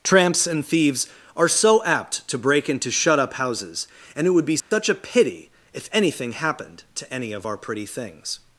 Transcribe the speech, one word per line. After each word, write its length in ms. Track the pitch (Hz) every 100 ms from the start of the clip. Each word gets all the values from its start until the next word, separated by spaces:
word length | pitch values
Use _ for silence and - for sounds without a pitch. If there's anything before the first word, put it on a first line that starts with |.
Tramps 440 | - 190 180 170 170
and 180 | 156
thieves 420 | 143 165 147 127 - - -
are 120 | - 165
so 360 | - 220 220
apt 440 | 196 143 98 - -
to 100 | 127
break 320 | 131 147 143
into 220 | 131 127
shut 280 | - 165 151
up 140 | 131
houses, 540 | - 127 107 95 85 - - -
and 120 | 143 170
it 40 |
would 140 | 180
be 120 | 151 156
such 320 | - 214 214
a 60 |
pity 560 | 190 - 247 151 85 - _ _
if 160 | - -
anything 400 | 220 185 - 123
happened 500 | 110 156 151 - 85 -
to 160 | - -
any 180 | 131 117
of 160 | 104 107
our 120 | 104
pretty 280 | - 107 104
things. 540 | - 113 80 - - _